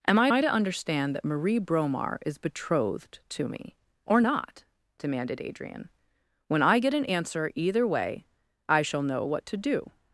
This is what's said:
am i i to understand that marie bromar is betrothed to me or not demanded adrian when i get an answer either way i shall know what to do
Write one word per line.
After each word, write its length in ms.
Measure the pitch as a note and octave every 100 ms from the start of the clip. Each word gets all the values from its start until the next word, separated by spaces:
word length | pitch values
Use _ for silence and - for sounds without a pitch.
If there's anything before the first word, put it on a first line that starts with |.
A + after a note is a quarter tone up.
am 140 | - G#3
i 120 | B3+
i 120 | C4
to 60 | D#4
understand 680 | A3 G3 F3 - D3+ C#3+
that 100 | C#3
marie 340 | D3+ D3 F3 A#3
bromar 600 | F#3 E3 D3+ B2+ B2 -
is 120 | D3+ D3
betrothed 800 | E3 - - D#3+ G#2+ - - - _
to 180 | - C#3+
me 280 | - - _ _ _
or 160 | - A#3
not 440 | A#3 E3+ - - _ _ _ _
demanded 420 | D3 C3 B2 C3
adrian 500 | - - - - - _ _ _ _ _ _
when 140 | D#3
i 180 | C#3+ A#3
get 140 | C4
an 120 | G3 -
answer 460 | F3+ D#3 E3 D#3 -
either 300 | F3 G#3+ A#3+
way 400 | C#3+ F2+ - _ _ _ _ -
i 140 | D#3
shall 200 | D3+ C#3+
know 240 | C#3+ B2+ C3+
what 200 | D3+ -
to 100 | G3+
do 340 | C4+ A3 - _ _